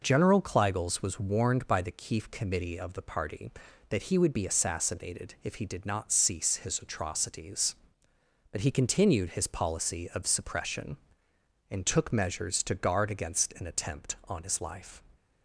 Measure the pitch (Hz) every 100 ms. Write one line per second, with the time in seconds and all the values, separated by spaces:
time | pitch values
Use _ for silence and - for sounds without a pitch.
0 | - 135 180 196 - 117 101 92 87 -
1 | 98 - 98 104 120 127 - 95 92 -
2 | - 113 - - 101 90 87 85 90 -
3 | - - 78 - 110 - - - _ 104
4 | - 185 175 117 90 - 95 82 - 87
5 | 87 87 - - 104 - 101 92 98 104
6 | - - - 82 - - 87 - - -
7 | 78 80 - - 80 101 - - - _
8 | _ _ _ _ _ 107 127 - 123 -
9 | 202 117 90 - - - 85 82 - 85
10 | 87 - - - - 82 - - - 147
11 | _ _ _ _ _ _ _ 98 92 170
12 | - 113 90 - 95 - - 95 101 92
13 | 104 98 82 85 - - 87 - - 76
14 | - - - 87 87 - 82 87 - -
15 | - _ _ _